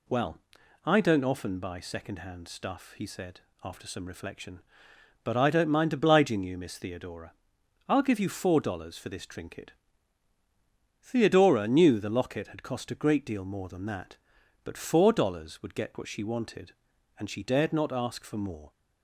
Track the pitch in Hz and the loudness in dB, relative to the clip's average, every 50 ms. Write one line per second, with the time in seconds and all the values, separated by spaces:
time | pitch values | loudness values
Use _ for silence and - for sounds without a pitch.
0 | _ _ 123 120 107 82 78 - _ _ _ _ _ _ _ _ _ - 185 220 | _ _ -2 -2 -2 -4 -8 -14 _ _ _ _ _ _ _ _ _ 4 4 4
1 | 180 180 160 147 127 127 135 - - 107 92 92 95 92 90 90 - - - 101 | 6 6 4 4 4 0 -2 -2 -2 -6 -6 -4 -6 -8 -8 -10 -10 -8 -10 -8
2 | - - 104 85 90 92 90 87 85 - - - - 98 90 90 - - - - | -8 -8 -10 -10 -10 -12 -12 -14 -14 -16 -14 -10 -10 -10 -10 -10 -16 -20 -12 -12
3 | 110 95 - - - 90 87 - _ _ _ _ - 98 90 - - - - 107 | -12 -10 -10 -12 -12 -14 -14 -20 _ _ _ _ -12 -12 -12 -12 -16 -12 -10 -10
4 | 90 90 90 - - 101 95 - - 95 92 85 _ _ _ - - - - - | -10 -10 -10 -10 -12 -12 -10 -12 -16 -16 -16 -18 _ _ _ -20 -20 -20 -20 -20
5 | - _ _ _ _ 117 113 120 135 147 147 165 170 156 147 156 160 160 160 135 | -20 _ _ _ _ -2 2 2 2 4 4 2 2 4 2 2 2 0 0 2
6 | 160 160 156 156 143 - 113 101 92 90 90 90 90 87 - - - 95 87 87 | 6 6 8 8 6 4 0 -4 -4 -4 -6 -8 -10 -10 -10 -10 -10 -10 -10 -10
7 | 92 90 85 82 82 80 _ _ _ _ _ _ _ _ _ _ _ - 202 269 | -10 -12 -12 -12 -16 -18 _ _ _ _ _ _ _ _ _ _ _ 0 0 2
8 | 277 - 247 208 202 165 - - - 185 165 143 - 107 92 82 80 85 - - | 2 2 0 0 0 -2 -2 0 2 4 4 4 2 0 -6 -6 -10 -14 -14 -12
9 | - - 95 - - _ - - 85 85 - - - - _ _ _ _ _ _ | -12 -10 -10 -10 -12 _ -12 -14 -12 -12 -14 -16 -18 -18 _ _ _ _ _ _
10 | _ _ _ _ _ _ _ _ _ _ _ _ _ _ _ _ _ _ _ _ | _ _ _ _ _ _ _ _ _ _ _ _ _ _ _ _ _ _ _ _
11 | _ - - 254 220 170 131 185 196 190 147 107 101 107 123 156 180 156 120 104 | _ -2 2 4 4 6 8 8 8 8 6 4 4 4 6 8 8 8 6 4
12 | 101 104 110 123 127 - - 113 98 - - 101 - - 131 117 - - 117 - | 0 0 0 0 -2 -2 -6 -10 -10 -10 -14 -18 -10 -10 -10 -8 -8 -10 -8 -2
13 | - 147 156 143 - - 107 98 92 95 101 98 92 90 92 90 95 110 104 92 | 2 2 2 2 0 -4 -6 -6 -6 -8 -8 -8 -8 -10 -10 -10 -8 -6 -6 -8
14 | - _ - _ _ _ _ _ _ _ _ _ _ - - - - - - 160 | -10 _ -20 _ _ _ _ _ _ _ _ _ _ -12 -12 -10 -6 2 4 6
15 | 185 220 226 - 127 98 90 82 80 82 - - - 98 - - 107 - - - | 6 6 4 4 0 0 -2 -6 -12 -14 -14 -14 -14 -10 -6 -6 -8 -6 -8 -12
16 | - - - - 104 104 117 120 113 - - - 87 - _ _ _ _ _ _ | -12 -10 -8 -8 -6 -4 -4 -4 -6 -8 -12 -16 -16 -18 _ _ _ _ _ _
17 | _ _ _ - 107 98 - 104 98 - 127 139 156 156 160 156 151 135 127 127 | _ _ _ -12 -10 -10 -10 -10 -4 0 2 2 2 2 0 -2 -2 -2 -2 -4
18 | 120 120 - - - - - 107 101 95 85 76 76 69 _ _ _ _ _ _ | -4 -4 -6 -10 -14 -10 -6 -6 -6 -6 -8 -10 -16 -20 _ _ _ _ _ _